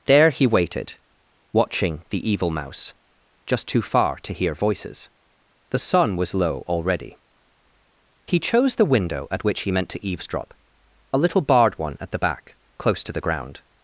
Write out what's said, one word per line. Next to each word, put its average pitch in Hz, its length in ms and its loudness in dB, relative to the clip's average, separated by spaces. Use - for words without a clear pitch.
There 147 240 6
he 135 180 2
waited 90 480 0
watching 90 560 0
the 101 200 -4
evil 95 200 0
mouse, 73 440 -6
just - 220 -2
too 120 140 0
far 104 420 0
to - 100 -8
hear 85 200 -2
voices. 98 560 -4
The 127 80 -2
sun 151 360 2
was 90 180 -2
low 85 340 0
already. 85 500 -4
He 175 140 2
chose 247 360 2
the 208 100 4
window 87 440 0
at 95 140 -4
which - 180 0
he 98 100 -2
meant 92 180 0
to - 160 -8
eavesdrop, - 480 -6
a 135 60 0
little 170 240 2
barred 123 360 4
one 78 220 -6
at - 120 -10
the - 80 -6
back, - 380 -4
close 104 260 0
to - 80 -6
the 80 100 -4
ground. 71 400 -4